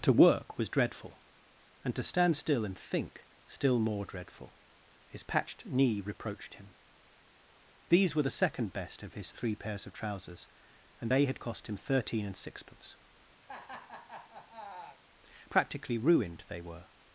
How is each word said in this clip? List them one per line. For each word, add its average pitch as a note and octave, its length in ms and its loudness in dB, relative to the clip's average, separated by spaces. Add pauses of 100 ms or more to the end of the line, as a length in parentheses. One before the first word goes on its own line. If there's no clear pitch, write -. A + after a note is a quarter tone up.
To C3 120 6
work B2+ 440 6
was A2+ 100 0
dreadful - 540 -2 (640)
and B2+ 100 -2
to B2+ 60 -2
stand F3 340 4
still B2+ 300 0
and F#2 120 -6
think - 500 -6 (180)
still B2+ 340 2
more G#2+ 240 0
dreadful. F2+ 520 -12 (500)
His - 160 -12
patched - 460 -4
knee B2+ 340 4
reproached G2+ 540 -8
him. F#2+ 180 -18 (1160)
These F3+ 260 6
were D3+ 80 4
the B2+ 80 0
second A#2+ 420 -2
best - 300 -8
of G2 100 -12
his G2+ 180 -8
three A2 240 -2
pairs G#2 300 -6
of F#2+ 80 -12
trousers, G2 540 -8 (520)
and A#2 120 -2
they C3+ 160 6
had B2+ 160 -4
cost - 260 -8
him A2 80 -4
thirteen A#2 500 0
and F#2+ 120 -6
sixpence. - 580 -14 (2500)
Practically - 480 0
ruined A2 500 2
they F2 140 -8
were. E2+ 260 -12 (260)